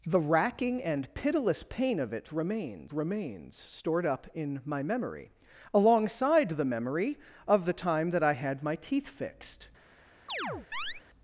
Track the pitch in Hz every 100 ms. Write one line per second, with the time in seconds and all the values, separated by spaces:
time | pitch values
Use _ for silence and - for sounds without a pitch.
0 | 165 180 147 160 190 - 247 247 165 143
1 | 135 - 285 311 226 156 - - 262 196
2 | 120 110 - 156 170 220 151 92 69 147
3 | 156 214 160 95 65 - - - 170 165
4 | 170 131 - 165 147 139 131 143 147 247
5 | 151 76 - _ - - - 202 208 233
6 | 214 - 269 320 220 151 135 117 120 151
7 | 233 294 - - - 202 175 175 175 156
8 | 170 170 156 135 135 135 151 160 - 277
9 | 277 - - - - - - - - -
10 | - - - - - 392 - 932 1077 -
11 | - -